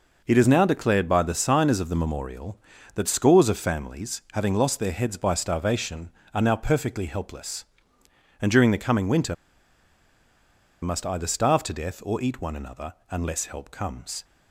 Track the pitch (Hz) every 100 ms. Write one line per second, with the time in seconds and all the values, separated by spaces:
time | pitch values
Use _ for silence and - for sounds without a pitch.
0 | _ _ - 117 120 147 190 143 120 101
1 | 87 90 85 87 - 139 156 101 85 85
2 | 78 73 65 64 82 - _ - - -
3 | 95 - 127 185 120 95 - 78 65 67
4 | 110 - _ 107 104 98 135 - 101 82
5 | 117 98 101 85 - 82 98 117 - 80
6 | 85 _ _ 104 110 113 - 151 120 -
7 | 87 - - 69 - - - _ _ _
8 | _ _ _ _ 104 123 120 98 - 117
9 | 95 160 127 87 _ _ _ _ _ _
10 | _ _ _ _ _ _ _ _ 87 85
11 | 95 90 82 - 117 156 - 78 82 -
12 | - 107 127 123 85 73 67 64 73 -
13 | _ 90 82 80 - 73 - - 92 62
14 | - - - _ _